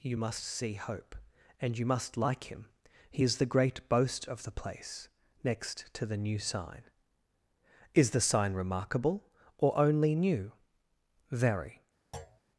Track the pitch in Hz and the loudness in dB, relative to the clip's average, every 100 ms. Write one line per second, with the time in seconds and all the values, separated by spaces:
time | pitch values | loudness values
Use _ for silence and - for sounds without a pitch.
0 | 131 117 110 - - - 117 101 - 101 | -4 -2 -2 -4 -8 -6 -6 -6 -6 -8
1 | - - - _ _ _ 123 117 117 127 | -10 -16 -16 _ _ _ -4 0 0 0
2 | - - 120 127 - - - _ _ - | -2 -2 0 -2 -6 -14 -16 _ _ -20
3 | - - 127 - 127 131 131 - _ 120 | -10 0 2 2 2 4 2 0 _ 2
4 | 131 - - 123 - - - - - - | 2 -2 -8 -10 -8 -8 -8 -10 -12 -14
5 | - _ _ _ 131 110 - - - - | -16 _ _ _ -4 -4 -6 -12 -14 -8
6 | 110 104 104 104 - 107 80 - - _ | -4 -2 -2 -2 -4 -6 -8 -14 -20 _
7 | _ _ _ _ _ _ _ - - - | _ _ _ _ _ _ _ -20 2 4
8 | 127 123 - 113 101 95 92 92 101 131 | 4 4 2 2 2 0 -2 -2 -2 0
9 | 139 196 _ _ - _ 139 - 147 151 | 0 -2 _ _ -20 _ 2 4 4 4
10 | 151 156 190 135 98 - _ _ _ _ | 2 2 2 0 -4 -14 _ _ _ _
11 | _ _ _ 123 123 98 71 - _ _ | _ _ _ 2 2 2 -4 -16 _ _
12 | _ - - _ _ | _ -16 -16 _ _